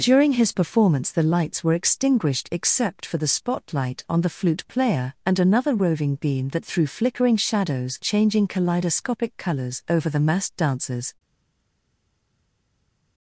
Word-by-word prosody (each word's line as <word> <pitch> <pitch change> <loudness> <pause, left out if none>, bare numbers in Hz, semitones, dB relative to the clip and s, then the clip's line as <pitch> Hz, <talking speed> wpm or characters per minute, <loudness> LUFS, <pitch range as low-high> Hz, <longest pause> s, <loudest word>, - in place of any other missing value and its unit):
During 275 +4 +6
his 235 -5 +3
performance 180 - +2
the 165 - 0
lights 165 +1 0
were 165 0 +3
extinguished 170 - +1
except 190 +5 0
for 165 - -4
the 155 - -2
spotlight 140 - -2
on 170 0 +2
the 180 -1 -1
flute 165 -2 -2
player 200 - -1
and 185 -1 +3
another 225 +10 +3
roving 160 -8 0
beam 135 -2 -3
that 165 +4 -4
threw 165 -3 0
flickering 245 - +1
shadows 145 - -1
changing 210 -1 +2
kaleidoscopic 180 +6 -1
colors 130 -8 -5
over 165 -1 +1
the 150 -1 -1
massed 160 +6 0
dancers. 130 -6 -3
175 Hz, 135 wpm, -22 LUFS, 150-215 Hz, -, During